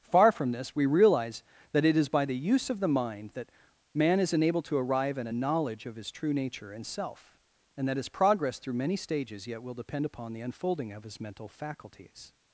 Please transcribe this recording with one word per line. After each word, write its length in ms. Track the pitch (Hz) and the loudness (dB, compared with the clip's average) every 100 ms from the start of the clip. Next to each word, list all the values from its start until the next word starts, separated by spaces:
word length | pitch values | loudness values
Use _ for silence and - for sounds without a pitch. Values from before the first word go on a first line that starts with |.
Far 300 | _ 180 220 | _ 8 8
from 200 | - 131 | 6 -2
this, 240 | 120 131 | -2 -4
we 100 | 151 | 0
realize 580 | 139 156 214 143 117 113 _ - - | 2 6 6 6 0 -10 _ -20 -2
that 140 | 151 | 2
it 100 | 160 | 4
is 140 | 156 143 | 4 4
by 160 | 147 | 0
the 100 | 139 | 0
use 340 | 127 160 254 - | -2 0 0 0
of 100 | 214 | -2
the 80 | 190 | 0
mind 440 | 135 120 104 107 | 0 0 -8 -12
that 180 | 127 120 _ _ _ _ | -12 -14 _ _ _ _
Man 280 | 147 160 190 | 0 4 4
is 100 | 180 | 2
enabled 320 | 160 156 170 | 2 2 0
to 120 | - 143 | 0 -2
arrive 400 | 127 131 139 139 | 0 0 0 -4
at 100 | 117 | -4
a 60 | |
knowledge 520 | 117 135 165 139 110 | -2 0 0 -2 -6
of 120 | 123 110 | -10 -12
his 160 | 101 | -14
true 200 | - 156 | -6 -2
nature 400 | 143 131 - 101 | -2 -4 -8 -14
and 140 | 110 110 | -12 -10
Self, 540 | - 175 - - _ _ _ _ - | -8 -8 -10 -20 _ _ _ _ -4
and 120 | 135 | -2
that 80 | 135 | -2
his 120 | 123 | -6
progress 520 | - 190 208 139 - | 2 4 4 0 -4
through 140 | - | -6
many 220 | 123 139 190 | -2 -2 -2
stages 520 | - 151 131 104 104 | -2 -6 -4 -10 -10
yet 160 | 113 | -10
will 100 | 127 | -10
depend 320 | 120 - 143 147 | -12 -8 -4 -6
upon 260 | - 113 | -6 -10
the 100 | 113 | -8
unfolding 500 | 123 - 180 170 113 | -8 -4 -4 -4 -6
of 100 | 104 | -10
his 180 | 107 - | -14 -12
mental 280 | 107 104 107 | -12 -10 -16
faculties. 840 | - 151 143 107 - 87 - - _ _ | -10 -10 -10 -16 -20 -20 -20 -20 _ _